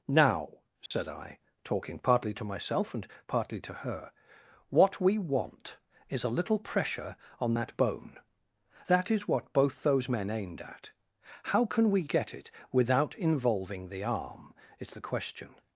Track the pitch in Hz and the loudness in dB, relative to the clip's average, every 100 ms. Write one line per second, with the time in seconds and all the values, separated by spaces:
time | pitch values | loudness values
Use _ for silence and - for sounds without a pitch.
0 | - 139 139 87 73 - _ _ - - | 4 6 6 4 -4 -14 _ _ -6 -4
1 | 80 76 - - _ _ - 101 - 85 | -4 -8 -12 -16 _ _ -4 -4 -4 -2
2 | - 123 110 98 107 95 - 143 208 120 | 4 4 2 -6 -6 -6 -2 -2 0 -6
3 | - - - 123 110 107 - - 131 95 | -8 -16 -4 -2 -2 -8 -8 -10 -8 -8
4 | - _ _ - - - _ 139 190 - | -10 _ _ -20 -20 -20 _ 4 4 4
5 | 185 214 170 135 - - - - _ _ | 2 2 0 -2 -2 -10 -18 -18 _ _
6 | _ 131 113 127 180 220 - 190 143 - | _ -4 0 -2 0 -2 0 -2 -2 -6
7 | 87 - - - 120 117 113 - 120 65 | -8 -12 -20 -4 0 0 -2 2 2 2
8 | - - _ _ _ _ _ - - 180 | -10 -20 _ _ _ _ _ -20 2 2
9 | 180 220 - 131 - 139 139 - 147 139 | 2 -2 0 -2 2 2 2 2 0 2
10 | 127 120 101 110 95 82 - - - _ | 0 -2 -2 -4 -6 -8 -12 -14 -20 _
11 | _ _ - - - 214 240 - 226 196 | _ _ -20 -14 0 0 2 2 4 2
12 | 147 156 - - - - - 127 120 131 | 2 0 -2 -10 -16 -20 0 2 4 4
13 | 151 - 165 151 120 104 95 95 92 95 | 2 0 0 2 2 0 -2 -8 -8 -6
14 | 107 104 71 - - - - - 123 107 | -2 -2 -4 -14 -20 -20 -20 -14 -12 -10
15 | - 113 - - - - _ | -4 -4 -4 -12 -16 -18 _